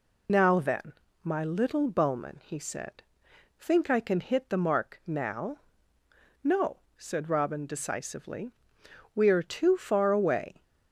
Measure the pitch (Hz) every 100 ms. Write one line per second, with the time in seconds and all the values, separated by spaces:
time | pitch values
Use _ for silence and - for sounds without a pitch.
0 | _ _ - 202 185 180 139 120 151 -
1 | _ _ 170 156 160 175 254 302 285 180
2 | 147 127 69 147 - 151 - - - -
3 | _ _ _ - _ _ - 339 320 240
4 | - 185 - 254 _ 185 170 139 - -
5 | - 147 117 110 185 294 _ _ _ _
6 | _ _ _ _ 269 381 - - _ _
7 | - 165 156 151 147 147 143 147 - 117
8 | - 139 - - 233 _ _ _ - -
9 | _ - 214 180 - - 339 370 - 202
10 | 202 208 185 123 - - _ _ _